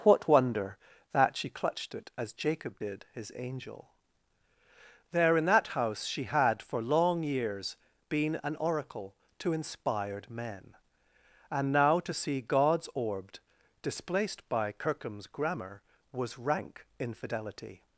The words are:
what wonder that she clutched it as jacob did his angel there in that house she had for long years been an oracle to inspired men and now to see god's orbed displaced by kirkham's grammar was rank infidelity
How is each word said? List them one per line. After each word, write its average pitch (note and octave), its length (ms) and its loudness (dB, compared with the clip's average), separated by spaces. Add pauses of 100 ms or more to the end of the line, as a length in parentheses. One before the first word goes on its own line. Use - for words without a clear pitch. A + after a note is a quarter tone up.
what G3+ 240 8
wonder A#2 500 4 (360)
that C3+ 240 4
she C3 120 -6
clutched - 440 -4
it A2 240 -12
as A#2 160 -6
jacob D3+ 460 -4
did G2+ 360 -8
his A2+ 220 -12
angel B2 540 -10 (1200)
there E3 260 6
in D#3+ 100 2
that G#3 220 4
house A2+ 380 -2
she - 180 -6
had B2 380 2
for B2 180 -4
long E3 440 0
years A#2 500 -4 (340)
been D#3 360 0
an D3+ 160 -2
oracle C#3+ 540 -4 (260)
to F3 120 -2
inspired G#2 760 -4
men A2+ 460 -10 (760)
and C#3 220 0
now D3 280 6
to F3 120 -8
see C#3 280 -4
god's D3 540 4
orbed G2+ 460 -4 (420)
displaced F#3+ 680 -4
by G#2+ 220 0
kirkham's G#2+ 560 -6
grammar B2+ 540 -6 (320)
was B2+ 260 -4
rank C3+ 460 -4 (160)
infidelity A2 840 -8 (140)